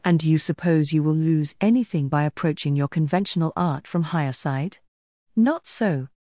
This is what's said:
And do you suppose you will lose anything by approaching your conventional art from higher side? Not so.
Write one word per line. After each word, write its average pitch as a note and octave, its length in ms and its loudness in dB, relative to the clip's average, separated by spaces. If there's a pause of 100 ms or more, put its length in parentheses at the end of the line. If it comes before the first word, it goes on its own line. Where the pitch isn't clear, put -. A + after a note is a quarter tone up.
And E3+ 160 4
do D#3+ 100 0
you D#3+ 80 4
suppose D#3+ 560 0
you D#3 100 2
will D#3 120 0
lose D#3+ 460 0
anything G#3 460 0
by D3 160 0
approaching D3+ 520 -2
your C#3+ 120 0
conventional E3 680 0
art E3 320 -2
from E3+ 160 -2
higher D#3 280 -2
side? C#3 480 -4 (560)
Not C4+ 320 2
so. D3 400 -2 (180)